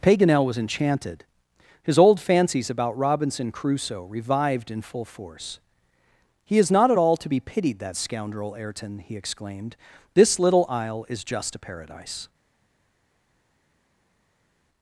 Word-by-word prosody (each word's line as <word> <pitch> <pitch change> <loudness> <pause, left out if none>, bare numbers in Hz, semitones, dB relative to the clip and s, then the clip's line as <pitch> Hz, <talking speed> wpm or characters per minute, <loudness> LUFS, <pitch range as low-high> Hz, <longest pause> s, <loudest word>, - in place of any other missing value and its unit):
Paganel 185 -8 +5
was 125 -2 -4
enchanted. 120 - -3 0.6
His 160 -1 +2
old 195 +2 +9
fancies 175 -10 +1
about 120 -1 -4
Robinson 140 -3 -1
Crusoe 140 -7 -4
revived 120 +4 -3
in 110 0 -8
full 115 +2 -10
force. - - -13 0.8
"He 210 - -1
is 205 -4 +5
not 225 +6 +6
at 235 - +4
all 165 -1 +4
to - - -11
be 135 -2 -1
pitied, 125 - -4
that 95 -4 -10
scoundrel, 105 +1 -7
Ayrton!" 105 -1 -11
he 110 +3 -13
exclaimed, 100 +2 -10 0.4
"This 200 +2 +7
little 180 0 +4
isle 110 -3 -6
is 120 -5 -8
just - - -6
a - - -18
paradise!" - - -12
130 Hz, 135 wpm, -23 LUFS, 110-165 Hz, 0.8 s, old